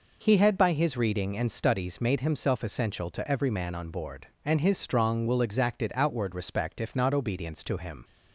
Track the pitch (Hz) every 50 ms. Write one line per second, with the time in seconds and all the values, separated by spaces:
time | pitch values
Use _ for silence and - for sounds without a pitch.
0 | _ _ _ _ - 214 214 175 202 214 202 185 190 180 160 143 165 160 - 123
1 | 117 110 101 101 95 98 101 104 120 117 - - - 143 117 98 90 90 - -
2 | 113 120 139 131 131 156 156 - - 139 131 - - 110 - - 120 107 - -
3 | 87 87 - - - - 143 120 143 131 107 92 87 87 87 87 85 82 85 90
4 | 80 71 67 69 - - _ _ _ 147 160 151 143 190 196 - - - - 120
5 | 113 113 113 117 117 113 127 123 123 110 101 120 123 120 - - 117 101 - 127
6 | 139 151 120 120 104 92 - 90 - - - 104 82 82 _ - 113 - - 127
7 | 123 135 139 143 120 110 95 87 87 82 78 - - - 104 82 85 87 76 62
8 | 62 _ _ _ _ -